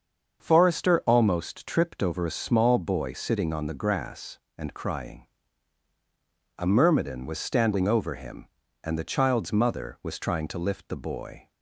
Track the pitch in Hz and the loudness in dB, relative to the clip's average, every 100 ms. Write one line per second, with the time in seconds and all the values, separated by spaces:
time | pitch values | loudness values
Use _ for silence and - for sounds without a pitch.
0 | _ _ _ _ - 165 180 170 185 170 | _ _ _ _ 4 6 6 4 2 4
1 | - 120 107 87 - - - - 170 - | 4 4 4 2 -2 -14 -2 0 0 0
2 | 95 85 85 - - 117 117 120 90 87 | -2 0 -4 -4 0 4 4 2 0 -2
3 | 67 62 - 107 82 78 76 69 104 95 | -2 -6 -2 0 0 -2 -4 -2 -2 -2
4 | 57 - - - _ - 76 - 104 76 | -4 -12 -16 -18 _ -8 -8 -6 -6 -4
5 | 58 57 - _ _ _ _ _ _ _ | -6 -14 -20 _ _ _ _ _ _ _
6 | _ _ _ _ _ - 90 107 170 147 | _ _ _ _ _ -4 2 4 4 2
7 | 73 64 65 80 - 127 113 98 92 113 | -2 -8 -8 -8 -2 2 2 2 2 0
8 | 82 65 62 57 58 _ _ _ 80 80 | -2 -8 -12 -14 -18 _ _ _ -6 -4
9 | 78 - 131 120 87 107 120 67 60 - | -4 0 0 0 0 0 0 -2 -10 -8
10 | 85 - - 82 78 90 90 95 _ 82 | -10 -6 -2 -2 -2 -2 -2 -4 _ -8
11 | 78 65 53 55 _ _ | -6 -8 -10 -14 _ _